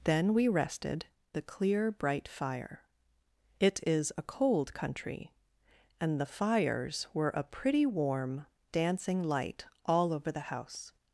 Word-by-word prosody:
Then 165 +6 +4
we 235 +2 +6
rested, 235 - 0 0.3
the - - -4
clear, 205 +2 +1
bright 140 -9 -1
fire; 130 -3 -6 0.7
it 195 0 +5
is 155 -2 +3
a 155 - -5
cold 235 - +2
country, - - -7 0.7
and 160 -3 +1
the 140 - 0
fires 205 -5 +1
were 155 -1 +1
a 145 - -2
pretty 280 - +2
warm 140 - -1 0.3
dancing 180 +2 +1
light 140 -5 -2 0.2
all 170 0 +4
over 150 +1 -3
the 150 - -6
house. 145 - -8
165 Hz, 135 wpm, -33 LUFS, 145-205 Hz, 0.7 s, we